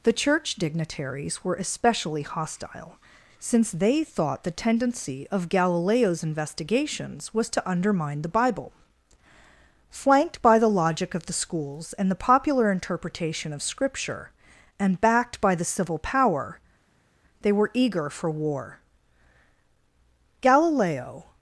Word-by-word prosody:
The 230 - +4
church 310 +4 +1
dignitaries 155 -5 -5
were 185 - -1
especially 190 -4 0
hostile, 155 +2 -9 0.4
since 230 -2 +2
they 220 - +2
thought 165 - -3
the 180 - -4
tendency 225 - -2
of 190 -4 -2
Galileo's 180 +1 +2
investigations 165 - -4
was 225 +1 -1
to 185 - -2
undermine 175 -6 -1
the 170 +2 -8
Bible. 245 +2 +1 1.2
Flanked 280 +4 +3
by 225 -2 +8
the 225 0 +5
logic 170 -2 0
of 170 -3 -6
the 180 - -7
schools 160 +1 -5
and 195 -1 +1
the 190 - 0
popular 255 - +4
interpretation 170 -3 -5
of 145 - -10
Scripture, 270 +9 -4 0.5
and 190 -4 +1
backed 240 +2 +3
by 200 -3 +4
the 175 -1 -2
civil 170 -3 -2
power, 265 -1 +1 0.8
they 210 - +3
were 210 +1 +2
eager 210 -12 +1
for 165 +3 -5
war. 155 -3 -5 1.6
Galileo 260 - +3
190 Hz, 125 wpm, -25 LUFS, 160-235 Hz, 1.6 s, by